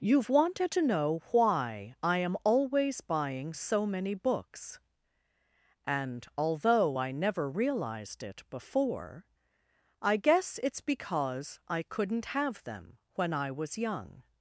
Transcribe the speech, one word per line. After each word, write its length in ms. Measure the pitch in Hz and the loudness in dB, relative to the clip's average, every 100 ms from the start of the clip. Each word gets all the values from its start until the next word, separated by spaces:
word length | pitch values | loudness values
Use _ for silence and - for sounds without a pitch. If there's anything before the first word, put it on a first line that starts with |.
You've 260 | 202 277 233 | 4 4 6
wanted 440 | 277 330 370 370 | 4 4 0 0
to 100 | 370 | 2
know 420 | 302 180 151 160 - | 2 4 2 -2 2
why 640 | 233 226 165 123 107 104 - | 4 4 4 0 -4 -10 -2
I 180 | 170 180 | 0 2
am 180 | 180 185 | 0 0
always 560 | 214 247 277 277 277 262 | 4 4 4 2 0 -4
buying 520 | - 160 143 131 147 | -2 0 0 -4 -6
so 320 | 165 - 208 | -8 -2 0
many 300 | 208 185 190 | 0 -2 -4
books, 640 | 202 262 180 - - - - _ _ _ _ _ _ _ _ _ _ | -2 0 -2 -4 -16 -16 -18 _ _ _ _ _ _ _ _ _ _
and 400 | - 139 135 120 - - | -4 -2 -2 -8 -8 -2
although 640 | 156 160 220 233 170 131 | -2 2 4 4 4 2
I 140 | 131 | -2
never 380 | 135 196 185 143 | 0 -2 0 -4
realized 720 | 156 262 262 120 110 104 - | 0 0 0 -4 -6 -10 -10
it 200 | 107 - - | -10 -12 -12
before, 760 | 127 - 262 269 117 80 113 _ _ _ _ _ _ _ _ | -12 -2 0 0 -2 -8 -14 _ _ _ _ _ _ _ _
I 180 | 202 214 | 0 2
guess 420 | 294 349 - - | 6 4 2 -4
it's 200 | - - | -4 -4
because 760 | - 285 - 165 135 127 143 - - | -4 -4 -2 0 0 -2 -8 -16 -6
I 140 | 165 | -6
couldn't 460 | - - 190 233 - | -4 -4 -2 -2 -2
have 360 | 277 285 202 | -2 -2 -4
them 360 | - 104 82 - _ | -10 -10 -12 -20 _
when 180 | - 170 | -4 -2
I 180 | 151 139 | 0 -2
was 280 | 135 156 - | -4 -6 -4
young. 420 | 226 175 85 - _ _ | -4 -4 -8 -16 _ _